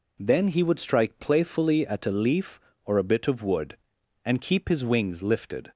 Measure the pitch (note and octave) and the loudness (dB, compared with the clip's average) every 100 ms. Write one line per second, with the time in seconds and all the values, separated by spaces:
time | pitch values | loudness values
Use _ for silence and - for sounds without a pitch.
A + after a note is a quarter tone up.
0 | _ _ G2+ D3 G3 E3 E3+ E3+ - B2+ | _ _ 0 2 2 2 2 0 2 2
1 | A2 _ - D3+ E3+ - D#3+ D#3 D3 G#2 | 2 _ 0 2 2 0 2 0 0 -4
2 | A2 G2 A#2 E3+ - - _ _ - G2+ | -2 0 0 0 -4 -14 _ _ -2 0
3 | F#2+ A2+ - B2 G2+ F2 D2 - _ _ | 2 0 0 -2 -2 -2 -4 -12 _ _
4 | _ _ A2+ B2+ - F#3 - D#3+ A#2+ A#2 | _ _ -4 -4 0 -2 0 -2 0 0
5 | G2+ E2+ G2 A2+ - C2+ - | 0 -4 -2 -2 -2 -12 -12